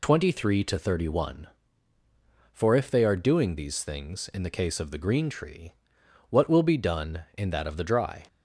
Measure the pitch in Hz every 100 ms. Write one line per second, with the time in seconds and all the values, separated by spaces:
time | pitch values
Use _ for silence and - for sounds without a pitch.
0 | - 156 185 - 107 101 98 92 - 87
1 | 82 82 69 65 78 _ _ _ _ _
2 | _ _ _ _ _ - 110 127 131 127
3 | 110 95 127 165 107 76 71 - - 73
4 | 71 95 - 98 90 - 87 - 76 73
5 | 92 131 156 - 95 - 85 _ _ _
6 | _ _ _ 127 151 165 165 156 95 80
7 | 78 82 80 - 98 80 76 76 82 120
8 | 101 82 - _